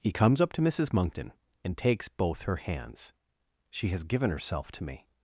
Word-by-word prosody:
He 110 - +1
comes 110 - +6
up 175 -1 +4
to 160 - 0
Missus 160 -2 +3
Monkton 90 -2 0 0.3
and 90 0 -4
takes 120 -4 +2
both 85 -3 -2
her - - -1
hands. - - -7 0.6
"She - - -2
has 90 -3 -3
given 125 +7 +1
herself 75 - -4
to - - -9
me. 65 - -11
110 Hz, 195 wpm, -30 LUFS, 90-135 Hz, 0.6 s, comes